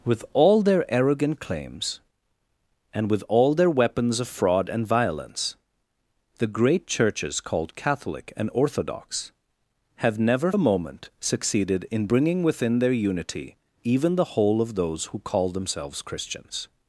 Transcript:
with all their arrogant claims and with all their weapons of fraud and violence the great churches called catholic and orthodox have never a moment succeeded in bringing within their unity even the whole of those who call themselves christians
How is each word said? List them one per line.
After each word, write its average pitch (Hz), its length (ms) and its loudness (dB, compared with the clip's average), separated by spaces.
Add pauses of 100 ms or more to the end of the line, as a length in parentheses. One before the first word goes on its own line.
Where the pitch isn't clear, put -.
with 120 300 0
all 196 300 6
their 190 280 4
arrogant 143 480 0
claims 65 600 -8 (920)
and 107 200 -2
with 101 180 0
all 123 240 4
their 175 160 4
weapons 120 500 0
of 123 80 -4
fraud 92 400 0
and 113 200 -4
violence 92 680 -2 (840)
the 117 80 2
great 117 400 0
churches 98 520 -2
called 85 360 -4
catholic 92 600 -6
and 107 160 -4
orthodox - 800 -4 (680)
have 113 200 0
never 127 340 2
a 208 80 0
moment 92 520 0 (100)
succeeded 98 720 -2
in 107 160 -2
bringing 156 400 2
within 123 340 0
their 127 140 2
unity 92 640 -4 (260)
even 139 320 2
the 180 220 0
whole 107 240 4
of 113 160 -4
those 82 300 -2
who 110 120 -10
call 92 300 -2
themselves 90 540 -8
christians - 680 -12 (200)